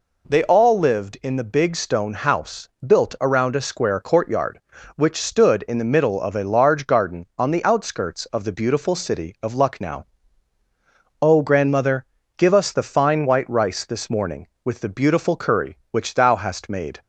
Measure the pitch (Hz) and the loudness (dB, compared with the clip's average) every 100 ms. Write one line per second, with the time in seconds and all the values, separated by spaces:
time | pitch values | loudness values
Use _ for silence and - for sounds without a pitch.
0 | _ _ _ 143 - 185 240 214 151 107 | _ _ _ 0 4 6 6 4 2 0
1 | 101 - 135 131 113 143 170 170 - 117 | -4 -10 -6 -6 -2 0 0 -4 -4 -2
2 | 104 101 147 104 - - - _ 127 202 | -2 -4 -2 -2 -4 -16 -18 _ 2 2
3 | 117 - 135 131 127 139 131 - 113 95 | 2 -2 0 0 0 -2 -6 -2 -2 -2
4 | - 170 - 104 65 - _ - - - | 2 0 2 -4 -4 -8 _ -20 -20 -2
5 | 156 - - - 214 107 - 120 113 147 | -2 -2 -4 2 4 2 -2 -4 0 2
6 | 131 98 101 101 98 113 139 151 139 123 | 2 -2 -4 -4 0 4 4 2 0 0
7 | 95 87 87 - 131 170 190 226 - - | 0 -6 -12 -4 -2 0 0 -2 -4 -6
8 | 90 - - 117 104 92 113 143 - 180 | -8 -8 -8 -6 -6 -4 -2 -2 -2 -4
9 | - 90 82 - 113 123 135 - 85 135 | -4 -6 -6 -10 -8 0 -2 -2 -10 -10
10 | - _ _ _ _ _ _ _ _ _ | -14 _ _ _ _ _ _ _ _ _
11 | _ _ 156 160 143 143 139 139 135 131 | _ _ 4 4 4 2 2 0 0 -4
12 | _ _ _ - 180 202 190 - - 147 | _ _ _ 0 4 4 2 -4 -2 0
13 | 143 156 139 131 127 117 104 - - 113 | 2 2 2 2 0 -2 -2 -4 -10 -10
14 | - 110 95 71 - _ 127 113 110 95 | -4 -4 -4 -8 -14 _ -8 -6 -8 0
15 | 143 160 - 165 - 104 67 - _ 117 | 0 2 0 -2 0 0 -2 -10 _ -6
16 | - - 127 110 98 92 - 95 78 - | -2 2 4 2 -2 -10 -10 -8 -8 -12